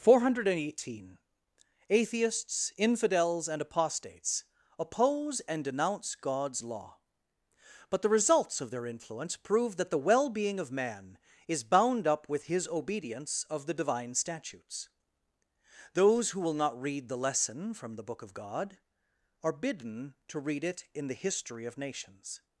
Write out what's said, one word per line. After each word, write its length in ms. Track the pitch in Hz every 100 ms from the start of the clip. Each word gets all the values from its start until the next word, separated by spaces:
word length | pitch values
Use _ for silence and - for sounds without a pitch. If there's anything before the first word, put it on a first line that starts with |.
(Four 200 | 214 254
hundred 260 | 247 247 196
eighteen) 720 | 175 147 - - 110 92 95 _ _ _ _ _ _ _
Atheists, 840 | 208 220 233 226 - - - -
infidels, 720 | - 220 233 214 185 170 170 160
and 140 | 156
apostates 840 | 143 170 160 - 98 85 - - - _ _ -
oppose 640 | 160 - 262 294 294 262
and 220 | - 160
denounce 520 | 139 131 170 196 -
God's 480 | - 139 135 143 123
law; 340 | 117 110 - - _ _ _ _ _ _ - - -
but 100 | 190
the 80 | 214
results 520 | 220 208 320 - -
of 100 | 127
their 160 | 123 120
influence 500 | 117 - 113 - -
prove 380 | - 214 240
that 160 | 180 180
the 120 | 156
well 260 | 151 247 285
being 300 | 214 208 196
of 120 | 139
man 480 | 135 123 104 95 95 _ _ -
is 240 | 160 113
bound 360 | 185 240 247 156
up 200 | 151 -
with 180 | 147
his 220 | - 180 160
obedience 760 | 165 143 208 135 113 147 -
of 240 | - 156 139
the 80 |
divine 400 | 160 147 123 120
statutes. 760 | 123 - 165 - 90 _ - - _ _ _ _ _ _ _ _ - -
Those 380 | 170 202 233 214
who 80 | 190
will 160 | 165
not 260 | 151 147 120
read 260 | 139 143 120
the 160 | 123
lesson 520 | 135 131 - 120 214
from 200 | 214 120
the 140 | 113 110
book 140 | 113
of 100 | 107
God, 460 | 101 101 120 196 - _ _ _ _ _ _
are 200 | 160 147
bidden 520 | 262 202 117 110 139 - -
to 100 | 156
read 240 | 139 143
it 220 | 165 175 -
in 100 | 147
the 160 | 143 123
history 460 | 190 180 - 117 117
of 100 | 117
nations. 640 | 139 - - 98 - - _ _